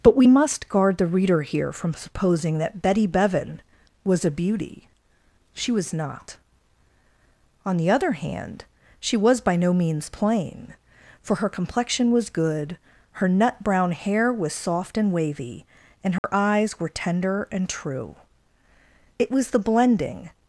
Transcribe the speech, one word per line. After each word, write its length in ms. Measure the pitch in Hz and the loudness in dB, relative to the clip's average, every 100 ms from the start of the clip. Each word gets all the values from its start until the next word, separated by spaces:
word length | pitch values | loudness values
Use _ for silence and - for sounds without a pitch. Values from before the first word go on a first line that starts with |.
But 120 | 240 | 8
we 120 | 262 254 | 8 8
must 420 | 262 294 - - | 8 4 -2 -2
guard 300 | 202 196 180 | 2 2 2
the 100 | 175 | 0
reader 340 | 185 190 170 | 2 2 2
here 300 | 143 151 143 | 0 -4 -4
from 220 | - 165 | -4 -6
supposing 640 | 156 - - 185 175 156 156 | -6 -10 -2 0 0 0 -2
that 240 | 160 185 | -4 -2
Betty 240 | 185 196 214 | 0 2 2
Bevan 540 | 180 202 180 - 156 _ _ _ _ | 2 2 0 -4 -14 _ _ _ _
was 200 | 190 180 | 0 0
a 60 | 175 | 0
beauty. 580 | 147 180 214 64 - _ _ _ _ _ _ _ | -2 -2 -2 -6 -12 _ _ _ _ _ _ _
She 180 | - - | -8 -2
was 200 | 226 170 | -2 -2
not. 440 | 160 147 120 - - _ _ _ _ _ _ _ _ _ _ _ _ 196 | -6 -6 -10 -18 -20 _ _ _ _ _ _ _ _ _ _ _ _ -4
On 100 | 180 | 0
the 140 | 165 | 2
other 220 | 240 370 | 2 0
hand, 520 | 196 - - - - - _ _ _ | -2 -6 -8 -10 -14 -20 _ _ _
she 200 | - 226 | -4 2
was 220 | 214 247 | 4 4
by 160 | 208 175 | 2 2
no 180 | 180 | 2
means 360 | 180 165 156 - | 2 2 -2 -6
plain, 640 | - 208 226 160 - - - _ _ - - | -2 0 0 -2 -12 -18 -20 _ _ -20 -20
for 140 | - 208 | -4 -2
her 140 | 202 | -2
complexion 600 | - 175 247 240 - 240 | -4 -4 -4 -4 0 2
was 180 | 240 226 | 2 0
good, 480 | - 160 156 147 175 _ _ _ | -2 -2 -2 -6 -12 _ _ _
her 140 | - 185 | -4 0
nut 340 | 185 240 - | 4 2 0
brown 300 | 214 185 180 | -2 0 0
hair 400 | 165 202 214 240 | -2 -2 0 0
was 220 | 233 156 | 0 -4
soft 420 | - - 170 185 220 | -4 -4 -4 -4 -2
and 160 | 208 | 0
wavy, 540 | 175 156 147 123 - - _ _ _ | 0 -2 -4 -12 -14 -20 _ _ _
and 120 | 190 | -4
her 200 | 180 - | -4 -2
eyes 460 | 196 202 208 214 - | 0 2 2 0 -4
were 80 | 165 | -8
tender 580 | - 180 175 190 196 - | -6 -4 -2 -2 -4 -4
and 160 | 190 185 | -6 -4
true. 480 | - 160 131 95 - _ _ _ _ _ _ _ _ _ - | -6 -8 -8 -10 -16 _ _ _ _ _ _ _ _ _ -2
It 140 | 240 | 0
was 180 | 269 247 | 0 0
the 100 | 247 | 0
blending 680 | 202 226 254 208 143 - 170 _ | 2 4 4 4 0 -8 -16 _